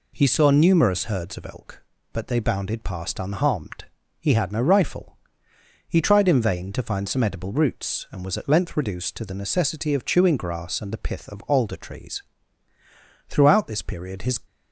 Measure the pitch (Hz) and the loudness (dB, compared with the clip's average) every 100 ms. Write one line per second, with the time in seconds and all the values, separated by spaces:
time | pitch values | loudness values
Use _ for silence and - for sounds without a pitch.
0 | _ - 139 - 147 143 170 185 110 92 | _ 0 0 4 6 6 6 4 4 2
1 | - 98 87 - - - - - _ _ | -2 -4 -4 -10 -12 -14 -18 -20 _ _
2 | _ 117 - 120 113 98 95 110 - 87 | _ -8 -2 0 0 -2 -2 -2 -2 -4
3 | 85 - 95 101 143 98 78 - - _ | -6 -6 -6 0 0 0 -6 -16 -18 _
4 | _ _ 156 110 92 107 131 202 160 - | _ _ 2 2 2 0 4 4 2 -4
5 | - _ _ _ _ _ _ _ _ 165 | -14 _ _ _ _ _ _ _ _ 0
6 | - 208 185 139 110 90 92 113 - 98 | 4 4 6 4 2 -2 -4 -4 -2 -2
7 | 98 131 110 87 95 117 143 - - - | -2 0 0 -2 -4 0 0 -2 -10 -10
8 | - 95 92 104 - 156 175 - 113 90 | -10 -8 -6 -6 2 2 2 -2 -2 -4
9 | - - 101 95 98 - - 147 151 143 | -8 -8 -8 -6 -2 -2 -2 -2 -2 -2
10 | - 175 185 139 90 85 85 - 98 104 | 2 2 4 2 -2 -6 -6 -8 -6 -2
11 | - 92 - 101 - 139 113 85 - 67 | -2 -4 -8 -14 0 0 0 -6 -10 -14
12 | - - _ _ _ _ _ _ _ _ | -10 -12 _ _ _ _ _ _ _ _
13 | _ _ _ - 143 202 - 107 - 87 | _ _ _ 4 6 6 0 -6 -4 -6
14 | 90 95 123 127 - _ _ | -6 -4 -2 -4 -10 _ _